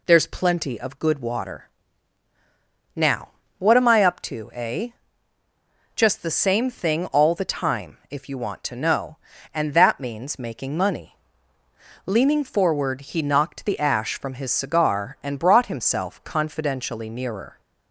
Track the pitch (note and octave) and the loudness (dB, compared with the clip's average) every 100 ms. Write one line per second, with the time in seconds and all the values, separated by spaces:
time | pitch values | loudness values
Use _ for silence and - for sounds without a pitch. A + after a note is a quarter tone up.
0 | - E3+ - - F#3 F3 C#3+ A#2 B2+ - | 6 4 4 -2 0 0 -4 -6 -8 -2
1 | D#3+ D3 A#2 A#2+ F#2+ D#2 - _ _ _ | -2 0 -2 -4 -6 -10 -14 _ _ _
2 | _ _ _ _ _ _ _ _ _ - | _ _ _ _ _ _ _ _ _ -2
3 | D#3 A#2+ - _ _ _ F#3+ A#3+ B3 A3+ | 0 0 -8 _ _ _ 4 6 6 6
4 | F#3+ - - A#2+ G#2+ G#2 A#2 C3+ A#3 _ | 4 0 -10 -8 -8 -6 -4 -4 -6 _
5 | _ _ _ _ _ _ _ _ _ - | _ _ _ _ _ _ _ _ _ 0
6 | A3 - E3 - G3 G3+ B3+ - E3 D#3 | 0 2 -4 -2 0 0 -2 -2 -2 0
7 | F3+ C#3+ D#3 E3+ F#3+ - E3 A#2 E2+ - | 0 4 4 2 -4 -2 -2 -2 -6 -18
8 | _ C#3 - C3+ A2 F#2+ - A#2+ D#3 C3 | _ -12 -8 -6 -6 -6 -10 -4 0 0
9 | F2 D#3 _ - - D#3 D3+ D3+ F#3 - | -2 -16 _ -20 -10 -4 0 4 4 4
10 | B2+ A2 C3 - A#2+ A2+ C3+ D#3 G3 B2+ | -8 -8 -10 -8 -8 -8 -6 -2 0 -2
11 | E2 _ _ _ _ _ _ _ - - | -10 _ _ _ _ _ _ _ -20 -14
12 | - G#3 C4+ D4+ C#4 G#3 F#3 D3 C3+ C3 | 0 2 4 2 0 0 2 2 -2 -4
13 | C#3 E3 C#3+ C#3+ D#3 - - F#3 D3 A2+ | -6 -4 2 2 0 -4 -4 0 0 0
14 | A2+ - C#3 B2+ C3+ - C3+ E3 D3 G2+ | -2 -8 -8 -6 -6 -4 0 2 2 0
15 | G#2 - C#3 C#3+ F3 A3 A#3+ C#3+ - A2 | -4 -8 -8 0 4 4 4 -4 -2 -2
16 | F#2 - - D#3 D#3 - D3 C3 - A2+ | -4 -8 -6 -4 -2 -2 -2 -4 -6 -6
17 | A2 A#2 B2+ G#2 C#2 - _ _ _ | -6 -6 -6 -6 -10 -16 _ _ _